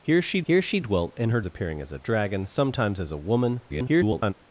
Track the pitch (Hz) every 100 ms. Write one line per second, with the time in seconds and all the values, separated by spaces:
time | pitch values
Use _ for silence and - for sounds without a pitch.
0 | - 170 175 190 165 175 185 202 120 95
1 | 85 - 113 117 92 - 87 76 69 69
2 | - 113 101 98 98 - 139 127 107 98
3 | 80 76 80 120 120 123 - 147 127 160
4 | 208 - 107 98 _